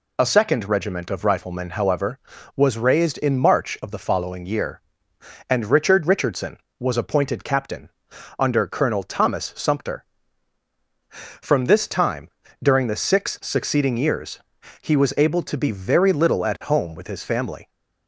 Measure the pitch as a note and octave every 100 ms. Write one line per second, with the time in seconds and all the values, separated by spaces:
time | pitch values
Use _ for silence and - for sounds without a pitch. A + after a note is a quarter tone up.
0 | _ - B2+ G3+ A3 C3 G2+ G2+ G#2 F2+
1 | E2+ F#2+ G#2 F#2 F#2 F2+ F2 G2+ G2 F2+
2 | G2+ C3 _ - - - C#3 A2+ B2 D3+
3 | E3+ - C#3+ C3+ D#3 A2+ - - G2+ G2
4 | - F#2+ F2+ F#2 F2+ G#2+ D2+ - _ _
5 | _ _ - - - B2+ G#2 D3 D3+ F#3+
6 | D3+ F#3+ A#2+ - E2+ - _ _ B2+ A#2
7 | G#2+ D3+ C#3 A2+ - C#3 - D2+ - _
8 | _ - - - C3 A2+ G2 - C3 G#2+
9 | F#2+ - G#3 F2+ - - - D3 - -
10 | _ _ _ _ _ _ _ _ _ _
11 | _ - - - - C#3 B2+ G#3+ - -
12 | D3+ D2+ C#2+ _ _ _ C3 C3 B2 G#2+
13 | - G3 - - - C3 - D3+ C3+ A#2
14 | D3 D#2+ D2+ - _ _ - - - D3
15 | C#3 - D3+ F3 - C#3 C#3 G2 G2 D3+
16 | G3 D#3 D#3+ G2 F#2 G2+ - D3 F2 E2
17 | F2+ G2 - A#2+ A#2+ D2+ - _ _ _